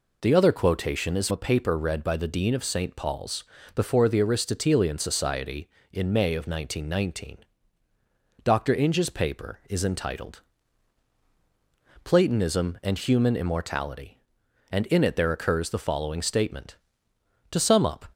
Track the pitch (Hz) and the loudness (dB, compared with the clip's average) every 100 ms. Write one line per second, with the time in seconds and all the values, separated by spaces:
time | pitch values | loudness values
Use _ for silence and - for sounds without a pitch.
0 | _ _ 110 165 185 - 90 82 82 71 | _ _ 2 6 4 4 2 2 -2 -4
1 | - 90 95 98 - 123 - 80 80 78 | -2 -2 -2 -4 0 0 2 -2 0 -2
2 | 82 80 82 87 98 131 - 92 90 - | -2 -2 -2 -2 -2 -2 -4 -4 -6 -6
3 | 76 69 - - - - - - - 127 | -6 -6 -8 -10 -12 -20 -8 -4 0 4
4 | 117 107 104 120 - 110 156 147 85 76 | 4 4 2 0 -2 -2 2 4 2 0
5 | - - 71 67 69 69 - _ _ 95 | -4 -2 -2 -4 -6 -10 -12 _ _ -4
6 | 92 110 90 82 82 80 73 80 76 90 | 0 2 2 -2 -4 -6 -6 -8 -4 -2
7 | 98 - 69 67 _ _ _ _ _ _ | -2 -6 -14 -18 _ _ _ _ _ _
8 | _ _ _ _ - 110 - 123 147 160 | _ _ _ _ 2 2 4 2 2 2
9 | 170 - 76 69 - - _ 95 95 90 | -2 -2 -4 -4 -12 -16 _ -2 -2 -2
10 | 71 65 - - _ _ _ _ _ _ | -6 -8 -12 -16 _ _ _ _ _ _
11 | _ _ _ _ _ _ _ _ _ - | _ _ _ _ _ _ _ _ _ -20
12 | - 175 185 120 90 90 87 85 98 95 | 4 4 6 2 2 0 -2 -2 -2 -2
13 | - 127 120 117 87 82 - 71 71 69 | 2 4 4 2 0 -2 -2 -6 -6 -10
14 | 71 _ _ _ _ _ _ 98 107 175 | -16 _ _ _ _ _ _ -4 0 2
15 | 117 - 82 82 - 82 82 - - 73 | 2 2 0 0 0 0 -2 -4 -2 -4
16 | 76 80 - 110 107 69 - - _ _ | -4 -4 -2 0 -2 -6 -18 -20 _ _
17 | _ _ _ _ _ 170 - 220 107 - | _ _ _ _ _ -2 4 4 4 -2
18 | - | -18